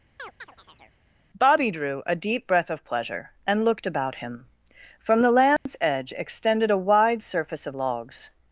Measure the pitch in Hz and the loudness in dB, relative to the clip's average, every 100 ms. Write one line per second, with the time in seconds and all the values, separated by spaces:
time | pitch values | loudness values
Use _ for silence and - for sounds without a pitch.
0 | _ _ 453 _ - 247 185 160 117 _ | _ _ -20 _ -20 -20 _ _ -20 _
1 | _ _ _ - 262 311 254 160 143 139 | _ _ _ 2 4 6 2 -2 -4 -4
2 | - 175 202 240 - 175 - 160 - 120 | -4 -4 -2 -4 2 0 0 -10 -6 -6
3 | 117 92 - _ - 208 226 220 196 151 | -4 -10 -12 _ -2 2 2 0 -2 -4
4 | 135 - 120 120 123 _ _ _ - _ | -4 -6 -12 -12 -18 _ _ _ -20 _
5 | - 226 240 247 269 294 - - 160 135 | 0 2 4 4 4 2 -2 -4 -2 -2
6 | 131 - - - 220 220 220 202 190 208 | -6 -10 -6 -2 0 0 2 0 4 4
7 | 226 233 - 175 156 156 151 135 131 120 | 4 0 -2 -4 -4 -8 -8 -4 -4 -4
8 | 117 - - _ _ | -6 -8 -8 _ _